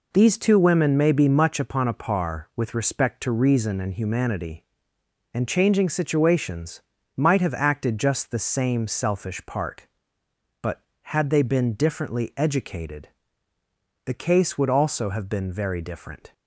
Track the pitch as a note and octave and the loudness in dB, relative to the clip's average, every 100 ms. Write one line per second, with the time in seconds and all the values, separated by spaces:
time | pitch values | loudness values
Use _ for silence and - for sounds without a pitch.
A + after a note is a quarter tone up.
0 | _ F#3 A3 - - G#3 F3 E3+ D3+ C#3 | _ 4 4 4 4 6 6 6 4 4
1 | D3+ C#3+ C#3+ C#3 D#3 - C#3 C3+ B2 A2+ | 4 4 4 4 2 0 -4 -2 -2 -4
2 | - G2+ E2+ D#2+ - - A2+ A#2 - - | -4 -2 -2 -6 -8 -6 -4 -2 -4 0
3 | B2+ _ C3 A2+ C3+ C#3 A2 F#2+ F#2+ F2+ | -2 _ -4 2 4 2 0 -4 -4 -4
4 | G#2+ A2+ B2 F#2+ E2 D#2 _ _ _ _ | -2 0 -2 -2 -6 -10 _ _ _ _
5 | _ _ _ A#2+ B2 F3+ G3 G3 F#3 - | _ _ _ -4 -2 0 2 2 0 -2
6 | D#3+ D#3 D#3+ F3 - E2+ E2 - _ _ | -2 2 2 2 -2 -8 -10 -14 _ _
7 | _ - D3+ F#3+ F3 B2+ D3 C#3+ B2+ G#2+ | _ 0 2 2 0 0 -2 0 -2 0
8 | C#3 C3+ - A#2 - - B2+ A#2+ A2 - | 0 -2 -6 -6 -4 -2 -2 -2 -4 -4
9 | A2+ G2+ F#2 - - G#2 E2 - _ _ | -2 -4 -6 -12 -10 -6 -6 -8 _ _
10 | _ _ _ _ _ _ A2+ - _ _ | _ _ _ _ _ _ -6 -6 _ _
11 | - D3+ D3 D3 B2 C3 B2 G#2+ D#3 - | -4 -2 2 0 2 0 0 0 -2 -2
12 | B2 A#2 A#2+ - D3+ C#3 - F2 D#2+ D2+ | -6 -6 -6 -2 -2 -2 -6 -10 -10 -12
13 | - _ _ _ _ _ _ _ _ _ | -16 _ _ _ _ _ _ _ _ _
14 | - B2 - F3+ F3+ - C3 C3 D3+ - | -8 -6 2 2 2 -2 0 2 0 -2
15 | G#2+ G#2+ G2 G#2 F#2+ F2+ G2 F2+ E2+ E2+ | -4 -4 -4 -4 -4 -4 -4 -4 -6 -12
16 | - D2+ - _ | -14 -16 -20 _